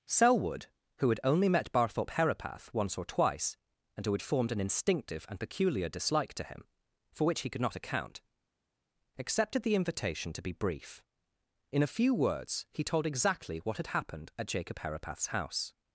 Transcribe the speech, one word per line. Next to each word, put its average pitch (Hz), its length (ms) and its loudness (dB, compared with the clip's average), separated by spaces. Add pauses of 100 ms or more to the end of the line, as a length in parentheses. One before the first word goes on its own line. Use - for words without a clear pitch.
Selwood, 151 600 4 (300)
who 135 120 4
had 110 140 4
only 175 260 4
met 165 220 2
Barthorpe 120 400 2
Herapath - 640 -2
once 104 240 0
or 90 80 -4
twice, - 520 0 (380)
and 104 100 -8
who 107 60 2
had 101 100 2
formed 123 300 2
an 107 100 0
instinctive 98 680 0
and 101 100 -8
peculiar 113 500 0
dislike - 460 -2
to - 80 -8
him, - 220 -12 (460)
for - 140 0
which 160 160 2
he 123 80 -4
could 113 120 -4
not 120 140 0
account, - 460 -6 (960)
accepted - 440 0
the 214 140 4
invitation 104 560 -2
to 95 100 -8
be 90 100 -4
brief. - 520 -4 (680)
In 143 100 4
a 147 60 4
few 254 260 2
words 90 560 0
he - 140 -4
told 160 220 0
exactly 151 540 0
what 107 180 -4
had 165 100 -6
happened 78 500 -6
at 113 100 -6
Jacob - 320 -4
Herapath's 78 480 -6
house. - 460 -6 (200)